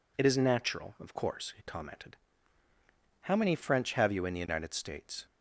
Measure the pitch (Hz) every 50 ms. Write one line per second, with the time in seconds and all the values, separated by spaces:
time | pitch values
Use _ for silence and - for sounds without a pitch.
0 | _ _ _ - 135 139 127 135 131 131 123 117 - - - - 101 98 - _
1 | 90 - - - - 87 - - - - - - - - - 85 78 71 - _
2 | - - - _ _ _ _ _ _ _ _ _ _ _ _ _ _ _ _ _
3 | _ _ _ _ - - 185 214 226 190 165 - - - 143 127 120 - - 131
4 | 110 101 101 95 90 90 90 87 87 82 82 80 80 82 - - - - 76 76
5 | _ - - - - _ _ _